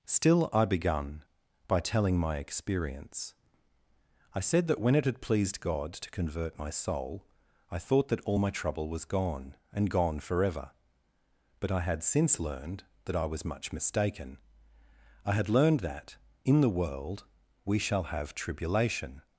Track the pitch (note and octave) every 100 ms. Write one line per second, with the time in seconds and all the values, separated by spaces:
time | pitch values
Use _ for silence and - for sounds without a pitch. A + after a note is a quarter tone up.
0 | - - D#3+ E3+ D#3+ A2 G#2+ F#2 F2 D#2
1 | C#2+ D2+ - _ _ _ - F#2 - A2+
2 | G2 F2+ D#2+ D2 - - - F#2 D2+ C2+
3 | - - - _ _ _ _ _ _ _
4 | _ _ _ G2 - E3+ E3+ A2 A2+ C#3+
5 | C3 - - G#2+ G2+ - F#2 D#2 D2+ -
6 | - - E2+ D#2+ E2 D2+ D2+ - - D2+
7 | C2 F2+ _ _ _ _ _ F2 - C3+
8 | C3+ A2+ - G2+ G2+ - D#2+ D#2 D#2 E2
9 | - F#2+ F#2 C#2 C2+ - _ - G2+ F#2+
10 | E2+ D#2 - F2 F#2+ D#2 - _ _ _
11 | _ _ _ _ _ _ F2 F#2 F2 E2
12 | - D3 D#3+ - D#2 C2+ D2+ G2 - _
13 | - F2 D#2+ D#2 D#2+ C#2 - D2+ - A2
14 | G#2 G2 C2+ C2+ _ _ _ - _ -
15 | - - G2+ G#2 G#2 A#2+ D#3 D3+ F2 C#2+
16 | - - - _ - D3+ C3 F2 E2 C2+
17 | D2+ G2+ - _ _ _ - G#2 - G2+
18 | E2 D2+ D2 - - D#2 E2+ G2+ A#2 -
19 | C2+ C2+ _